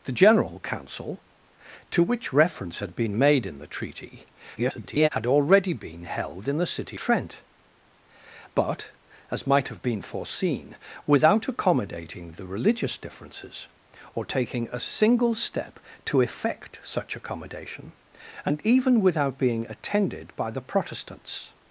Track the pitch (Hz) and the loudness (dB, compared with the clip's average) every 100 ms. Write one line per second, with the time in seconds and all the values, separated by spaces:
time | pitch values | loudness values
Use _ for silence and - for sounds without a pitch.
0 | - 123 190 220 87 85 - 78 69 - | -6 6 8 8 2 -6 -8 -8 -8 -10
1 | 101 185 _ _ _ _ - - _ - | -8 -8 _ _ _ _ -20 -20 _ 2
2 | 170 240 - 135 170 - 90 - 90 - | 2 0 2 4 4 2 -8 -6 -8 -2
3 | 113 104 139 143 98 71 76 - 92 - | -2 4 6 6 2 -10 -10 -8 -8 -8
4 | - - - _ - - 123 123 101 135 | -16 -18 -20 _ -18 -4 -4 -4 -4 2
5 | 151 - 113 143 143 196 185 131 92 85 | 2 2 2 2 6 4 4 -6 -8 -12
6 | 87 - 80 85 120 147 170 - 98 98 | -8 -6 -6 -6 -4 -2 -2 -4 -6 -6
7 | - 220 98 - _ _ _ _ _ _ | 0 0 -2 -14 _ _ _ _ _ _
8 | _ - - - - - 98 160 - _ | _ -20 -20 -20 -4 -2 0 -4 -10 _
9 | _ - _ 117 131 139 135 101 127 107 | _ -20 _ -6 2 2 2 -4 -2 -4
10 | - 98 90 - 185 110 - - - - | -4 -8 -6 -2 0 -2 -6 -18 -18 -10
11 | - 143 151 220 - - 190 143 98 85 | 2 6 6 4 0 0 2 2 0 -8
12 | 85 95 85 82 92 98 160 226 - - | -10 -10 -10 -10 -6 0 2 2 -4 -6
13 | - - 82 - - - - _ _ - | -10 -14 -14 -14 -14 -14 -16 _ _ -20
14 | - - 107 139 123 123 113 120 - - | -8 -8 -2 -2 -2 -4 -4 -4 -6 2
15 | 214 240 240 220 - - - - - - | 4 4 2 0 -4 -4 -6 -14 -20 -12
16 | - 139 127 - - - - - - - | 0 2 2 0 -4 -4 -12 -16 -6 -6
17 | - - - 92 80 80 82 - 160 - | -6 -12 -8 -8 -8 -12 -12 -14 -16 -18
18 | _ - - - - 147 214 254 254 240 | _ -20 -18 -6 -4 0 4 4 6 4
19 | 185 156 139 131 127 117 117 - - 208 | 4 4 0 2 2 2 -4 -8 -2 0
20 | 190 80 80 - 113 110 - 202 - - | 0 -2 -12 -6 -4 -4 -2 -2 -2 -8
21 | - - - - - _ _ | -10 -14 -12 -12 -12 _ _